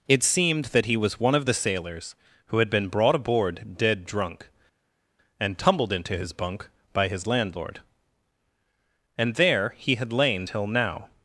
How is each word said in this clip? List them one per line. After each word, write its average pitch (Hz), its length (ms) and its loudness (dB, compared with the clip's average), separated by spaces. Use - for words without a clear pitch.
It 135 160 6
seemed 160 420 0
that 117 200 2
he 117 120 0
was 107 220 0
one 127 160 2
of 143 120 0
the 123 80 2
sailors 87 640 -6
who 113 100 0
had 113 120 2
been 101 180 0
brought 110 280 4
aboard 107 600 -2
dead 107 280 0
drunk, 92 440 -6
and 98 180 -2
tumbled 139 360 2
into 90 240 -4
his 85 160 -6
bunk 92 360 -8
by 98 140 2
his 92 180 -6
landlord; 104 540 -4
and 117 200 0
there 120 420 2
he 127 200 0
had 117 140 -6
lain 117 360 0
till 104 240 -4
now. 110 400 -2